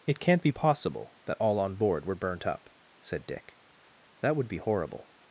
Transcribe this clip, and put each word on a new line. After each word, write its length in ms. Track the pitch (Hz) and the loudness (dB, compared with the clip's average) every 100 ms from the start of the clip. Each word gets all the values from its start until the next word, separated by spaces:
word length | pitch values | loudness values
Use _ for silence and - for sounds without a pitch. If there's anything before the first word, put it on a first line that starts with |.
"It 140 | - 147 | -2 0
can't 220 | - 175 | 4 4
be 100 | 156 | 4
possible 680 | - 156 147 - 64 - - | 2 2 2 -2 -6 -12 -12
that 120 | - - | -8 0
all 220 | 110 104 | 2 2
on 160 | 98 | 0
board 300 | 98 107 80 | 2 2 2
were 100 | 78 | -2
burnt 300 | 92 92 87 | -4 -4 -2
up," 240 | 95 - - - - - | -4 -6 -10 -20 -20 -20
said 240 | - 82 69 | -8 -8 -6
Dick. 320 | - - - - - - - - - | -10 -12 -20 -20 -20 -20 -20 -20 -4
"That 160 | 131 156 | -2 0
would 120 | 117 | -2
be 100 | 90 | -4
horrible." 580 | - 104 76 - - - - | 0 0 -2 -8 -16 -20 -20